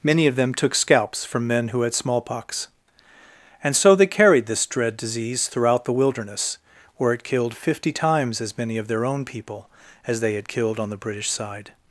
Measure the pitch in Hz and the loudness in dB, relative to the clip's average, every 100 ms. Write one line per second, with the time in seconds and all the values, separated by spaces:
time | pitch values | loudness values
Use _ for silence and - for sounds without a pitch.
0 | 147 160 151 127 127 127 139 - - 135 | 2 4 4 2 0 0 0 0 4 4
1 | 104 - - 123 117 120 117 123 117 - | 4 -8 -6 -4 0 0 0 -2 -2 -2
2 | 135 123 - 120 - - - _ _ _ | -2 -2 -2 -10 -8 -10 -12 _ _ _
3 | _ - - - - _ 147 139 196 190 | _ -20 -20 -20 -20 _ -2 6 6 8
4 | 190 - 208 147 110 110 - 131 117 110 | 6 6 6 6 4 -4 -2 -2 -2 -2
5 | 113 117 113 127 - 127 117 123 - 123 | -8 -6 -6 -6 -4 2 2 2 0 2
6 | 135 131 101 101 - - _ - - _ | 2 0 -10 -8 -8 -8 _ -20 -20 _
7 | 123 120 - 127 120 - - 151 160 147 | 0 0 -2 -2 -2 -4 -4 -2 -4 -2
8 | 160 160 127 110 110 - 117 113 107 113 | 0 2 0 -4 -8 -6 -6 -6 -4 -2
9 | 123 139 127 117 - 104 - _ - - | -2 -4 -6 -12 -12 -14 -16 _ -20 -12
10 | - 117 113 104 101 127 113 110 104 101 | -6 -2 0 -2 -4 -2 -2 -2 -6 -6
11 | 113 104 104 - 107 101 101 _ _ | -8 -6 -6 -6 -8 -12 -18 _ _